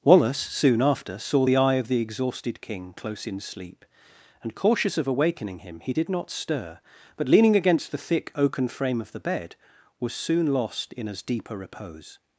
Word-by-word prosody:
Wallace 140 -5 +7
soon 125 -5 +2
after 130 -8 0
saw 130 +4 +2
the 130 0 +4
eye 135 0 +5
of 130 -2 -1
the 125 -2 +2
exhausted 120 +1 -4
king 90 -5 -10
close 110 -1 -8
in 95 0 -6
sleep; 95 -3 -11 0.6
and 115 - -6
cautious 205 - +2
of 145 - -1
awakening 130 - -1
him, 85 -1 -14
he 125 +9 -5
did 160 +5 -1
not 180 -2 -3
stir; - - -5 0.4
but - - -3
leaning 220 -1 +8
against 180 -6 +3
the - - -2
thick 165 +3 -2
oaken 140 -3 +1
frame 125 -1 -2
of 105 - -14
the - - -10
bed, - - -4 0.5
was 120 -1 -3
soon 165 -1 +1
lost 125 -5 -2
in 120 -3 -7
as 100 -2 -8
deep 120 -3 -5
a 110 - -7
repose. 85 -4 -13
130 Hz, 195 wpm, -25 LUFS, 110-145 Hz, 0.6 s, leaning